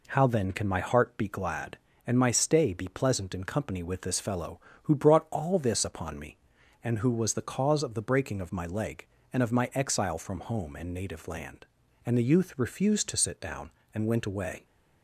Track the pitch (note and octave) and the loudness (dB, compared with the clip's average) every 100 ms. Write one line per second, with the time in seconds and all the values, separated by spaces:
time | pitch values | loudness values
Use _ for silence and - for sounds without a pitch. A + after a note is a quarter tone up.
0 | - - C3+ A#2 F#2+ F#2+ G#2 F#2 - B2 | 0 4 4 4 0 -2 -2 -2 4 4
1 | A#2+ - G2+ - E2+ D2+ C#2+ - _ _ | 4 0 -4 -4 -4 -4 -8 -14 _ _
2 | - B2 B2 A2 - D#3 C#3 F2+ F#2+ - | 0 2 4 2 4 4 4 -2 -8 0
3 | C3+ B2 F#2+ F#2 F#2 D3 - F#2 E2 F#2 | 0 0 -2 -6 -4 -4 -4 -6 -6 -6
4 | F#2 - - F#2 E2 - - - - C#3 | -4 -4 -4 -4 -6 -12 -20 -10 0 6
5 | D3 D#3 - - D#3+ F#3+ B2+ G2+ - - | 8 6 4 -4 0 2 2 0 -2 -4
6 | D#2+ D2 D2+ - _ _ _ _ A#2 A2+ | -10 -10 -12 -18 _ _ _ _ -4 0
7 | B2+ A2+ A2 - - - C3+ D3+ C#3 A2 | 0 2 0 -2 -4 -2 2 0 0 -6
8 | G#2+ C3 C3 G2+ F2 F#2+ E2+ G2 G#2 - | 0 0 0 -6 -4 -6 -4 -4 -4 -6
9 | - _ _ B2+ A#2 A#2+ B2 C3+ C3+ - | -18 _ _ 0 2 2 0 -2 -2 0
10 | G2 D#2+ - F2+ - A2+ D#2+ C#2+ E2+ F2+ | 0 -2 -6 -10 -4 -6 -6 -8 -8 -6
11 | G2 D#2 - F2+ C2+ - - _ _ _ | -8 -10 -10 -10 -10 -16 -20 _ _ _
12 | - A#2+ A#2+ F3 F3 - A#2+ - G3+ G#3 | 0 2 6 4 4 -2 -4 0 2 2
13 | - - - - D#2+ D2 - _ _ G#2+ | 0 -2 -2 -4 -8 -8 -12 _ _ -4
14 | A2 A#2 A2 G2 F2+ - _ _ _ _ | 0 0 0 -4 -6 -8 _ _ _ _